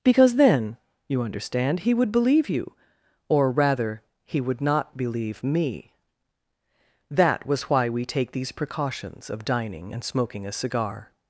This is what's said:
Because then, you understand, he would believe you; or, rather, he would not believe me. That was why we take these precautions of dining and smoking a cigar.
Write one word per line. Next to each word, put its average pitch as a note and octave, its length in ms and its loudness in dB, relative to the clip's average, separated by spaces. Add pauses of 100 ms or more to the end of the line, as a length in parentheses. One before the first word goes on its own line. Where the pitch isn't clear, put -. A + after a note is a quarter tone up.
Because B3+ 320 6
then, C3+ 420 4 (300)
you B2+ 140 0
understand, B2+ 600 -2
he A#3+ 120 2
would A#3 180 2
believe B3 380 2
you; C3+ 240 -4 (540)
or, C#3 240 4
rather, B2 520 0 (220)
he - 140 -2
would B2+ 220 -2
not D3 340 0
believe A#2 480 -4
me. C#3 500 -2 (1160)
That D3 360 2
was C#3 180 -2
why B2+ 260 2
we A#2+ 160 -4
take - 260 -4
these C3 200 -6
precautions - 760 -8
of G#2+ 160 -8
dining G#2+ 480 -4
and A#2+ 120 -8
smoking A2 420 -4
a G2+ 60 -8
cigar. A2 600 -6 (180)